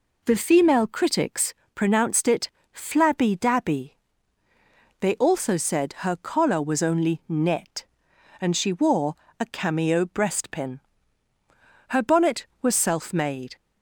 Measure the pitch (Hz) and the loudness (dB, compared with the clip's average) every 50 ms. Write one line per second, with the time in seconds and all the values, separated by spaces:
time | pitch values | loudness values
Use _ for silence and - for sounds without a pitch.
0 | _ _ _ _ _ - 233 208 - - 330 349 349 320 277 240 220 - - - | _ _ _ _ _ 0 0 0 2 4 6 6 6 6 4 4 2 0 -2 -2
1 | 359 320 - - 147 - _ - - - - _ _ _ _ - 208 196 214 220 | -2 0 0 -2 -2 -4 _ -6 -6 -6 -6 _ _ _ _ -2 0 2 2 2
2 | 233 226 - - - 240 233 - - - _ _ _ _ _ - - - - 294 | 0 2 0 0 2 2 0 0 -2 -10 _ _ _ _ _ -18 -14 -2 0 2
3 | 330 311 294 - 262 220 196 175 - 240 247 247 - - 151 135 127 143 _ _ | 2 2 2 2 2 0 0 0 0 0 0 0 0 -2 -4 -4 -4 -10 _ _
4 | _ _ _ _ _ _ _ _ _ _ _ _ _ _ _ _ _ _ _ _ | _ _ _ _ _ _ _ _ _ _ _ _ _ _ _ _ _ _ _ _
5 | - 190 202 - 240 320 370 - - - 190 160 - - 185 151 139 147 - - | -2 -2 0 2 2 2 2 2 0 -2 -2 -2 -2 -2 -2 -2 -2 -4 -6 -6
6 | - 185 180 - - - - 302 330 294 190 160 147 151 156 147 170 160 165 165 | -4 -4 -4 -4 -8 -6 0 0 2 2 2 0 -2 -2 -2 0 0 0 0 0
7 | 165 165 165 - _ - 165 151 156 175 165 - - _ _ - - _ _ _ | 0 0 -2 -2 _ -4 -2 0 0 0 0 -2 -4 _ _ -16 -16 _ _ _
8 | _ _ _ _ _ _ - - 190 175 175 - - 202 180 - 302 320 262 170 | _ _ _ _ _ _ -12 -6 -4 -2 -2 -2 -2 -4 -2 0 0 0 2 0
9 | 143 151 156 _ _ _ _ _ 226 _ - - - 175 156 160 165 160 165 170 | -2 -4 -6 _ _ _ _ _ -10 _ -8 -6 -4 -2 -2 0 0 2 2 0
10 | 180 180 _ - 208 190 - - - - - 160 135 131 127 143 _ _ _ _ | 0 -2 _ -4 -4 -2 -4 -8 -10 -8 -10 -8 -8 -8 -10 -14 _ _ _ _
11 | _ _ _ _ _ _ _ _ _ _ _ _ _ _ _ _ _ _ - 262 | _ _ _ _ _ _ _ _ _ _ _ _ _ _ _ _ _ _ -2 -2
12 | 226 - 311 339 339 330 233 - - _ _ _ - 247 233 - - 196 170 160 | 2 2 2 4 4 2 0 -2 -12 _ _ _ -2 0 0 0 0 0 -2 -2
13 | - - - 170 151 147 139 131 127 123 - _ _ _ _ _ | -4 -4 -4 -2 -2 -2 -6 -8 -12 -14 -18 _ _ _ _ _